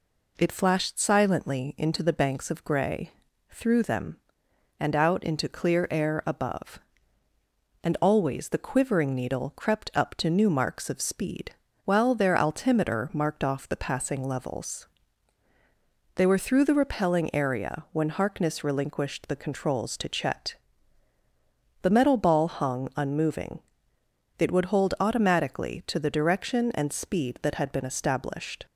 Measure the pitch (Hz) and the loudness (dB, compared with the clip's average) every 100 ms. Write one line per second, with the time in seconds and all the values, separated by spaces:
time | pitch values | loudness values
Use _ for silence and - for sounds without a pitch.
0 | _ _ _ - 175 - 190 185 - - | _ _ _ -2 -2 2 2 2 -2 -4
1 | - 208 202 170 170 135 135 - 156 - | 2 4 4 2 0 -4 -6 -2 -2 2
2 | 160 - 139 135 - 160 - 143 - - | 0 2 0 0 -6 -8 -2 0 0 -4
3 | - _ _ _ _ - 226 240 214 107 | -10 _ _ _ _ -4 2 2 2 -2
4 | 160 160 _ _ _ _ _ _ 151 147 | -4 -14 _ _ _ _ _ _ -2 2
5 | 160 185 - 156 147 - 175 170 180 156 | 2 2 -2 -2 -4 -2 0 2 0 0
6 | 151 156 - 151 127 - - - _ _ | 0 -2 -4 -4 -4 -6 -12 -20 _ _
7 | _ _ _ _ _ _ _ _ 165 170 | _ _ _ _ _ _ _ _ -4 2
8 | 185 220 160 - - 156 - 262 262 185 | 4 4 2 -4 -4 -6 0 0 2 2
9 | 139 131 123 131 135 - - 214 - - | 2 -2 -2 -4 -4 -4 -2 -2 -2 -2
10 | - - 160 175 214 139 107 - - 135 | -2 -2 0 4 4 2 0 -4 -10 -6
11 | - - 185 - - - _ _ - 202 | -6 -6 -8 -8 -12 -16 _ _ 0 2
12 | 247 233 190 175 151 - 262 240 - 110 | 2 2 2 4 2 0 2 2 2 -2
13 | 123 147 151 - 143 135 - - - 131 | -4 -2 -2 -2 -4 -2 -6 -6 -4 -4
14 | - 139 131 131 - - - - - _ | -4 -4 -4 -6 -6 -10 -10 -12 -16 _
15 | _ _ _ _ _ _ _ _ _ _ | _ _ _ _ _ _ _ _ _ _
16 | _ - 185 190 - 262 285 294 269 - | _ 2 4 4 4 4 4 4 2 0
17 | 185 175 165 143 139 120 98 - - 160 | 0 2 0 0 0 -2 -4 -8 -6 -2
18 | 156 160 202 - 165 - 147 139 143 - | -2 0 -2 0 -2 0 -2 -2 -2 -4
19 | 139 - - - - 135 160 131 104 - | -6 -6 -8 -6 -6 -4 -2 -2 -4 -8
20 | - - 143 - - - _ _ _ _ | -6 -4 -4 -4 -8 -12 _ _ _ _
21 | _ _ _ _ _ _ _ _ 185 220 | _ _ _ _ _ _ _ _ 4 6
22 | 269 254 175 156 165 - 139 127 131 - | 6 4 4 4 2 -2 -4 -2 -6 -4
23 | 139 147 160 - - - _ _ _ _ | -2 0 0 -2 -10 -12 _ _ _ _
24 | _ _ _ - - 180 180 202 190 - | _ _ _ -2 2 2 2 2 2 2
25 | 202 233 196 175 147 - - 120 - 165 | 0 2 4 4 0 -4 -6 -8 -6 -4
26 | 147 151 156 190 - 240 240 - 147 - | -2 0 2 0 0 -2 0 -2 -4 -4
27 | - 185 127 - 147 - 139 139 127 - | -4 -2 -2 -2 -4 -2 -4 -4 -4 -4
28 | 156 131 - - - - - | -2 -2 -4 -8 -12 -14 -16